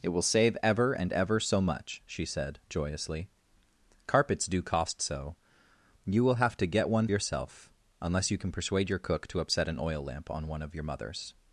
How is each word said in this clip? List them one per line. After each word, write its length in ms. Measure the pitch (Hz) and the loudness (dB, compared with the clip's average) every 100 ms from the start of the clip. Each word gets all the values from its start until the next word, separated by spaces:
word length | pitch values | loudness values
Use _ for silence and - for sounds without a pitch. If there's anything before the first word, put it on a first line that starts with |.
"It 80 | 90 | 0
will 140 | 87 | 0
save 340 | - 110 113 113 | 2 4 4 4
ever 300 | 110 110 123 | 2 4 2
and 200 | - 90 | 2 0
ever 260 | - 95 110 | 0 2 2
so 220 | - 101 | 2 2
much," 400 | 92 67 - - - | 2 0 -8 -16 -12
she 180 | - | -6
said, 340 | 80 - 69 73 _ | -4 -4 -6 -8 _
joyously. 600 | - 73 76 - 80 92 _ _ _ _ _ _ _ - | -4 -4 -6 -6 -6 -8 _ _ _ _ _ _ _ 2
"Carpets 400 | 135 143 - - | 2 4 0 2
do 160 | 90 | 0
cost 360 | - 85 80 - | 2 0 0 -4
so. 360 | - 71 71 - _ _ _ _ _ _ | -4 -4 -6 -12 _ _ _ _ _ _
You 200 | - 104 | 0 4
will 100 | 127 | 4
have 220 | 120 120 - | 4 2 2
to 100 | 92 | 2
get 220 | 98 95 | 2 4
one 180 | 110 110 | 2 2
yourself, 680 | 101 - 69 65 - - _ _ _ | 0 0 -4 -6 -12 -20 _ _ _
unless 300 | 85 90 - | 0 0 0
you 60 | 98 | -2
can 140 | 95 | -2
persuade 380 | 90 - 98 98 | -4 0 0 2
your 80 | 95 | -2
cook 300 | - 80 - | 0 -2 0
to 120 | 90 | -4
upset 280 | 76 - 80 | 0 0 0
an 120 | 80 | -2
oil 220 | 80 76 | -2 -2
lamp 280 | 69 67 - | -4 -8 -6
on 180 | 78 78 | -6 -4
one 140 | 78 | -6
of 120 | 76 | -6
your 100 | 80 | -6
mother's." 500 | 76 67 53 - - - _ | -6 -6 -6 -8 -12 -16 _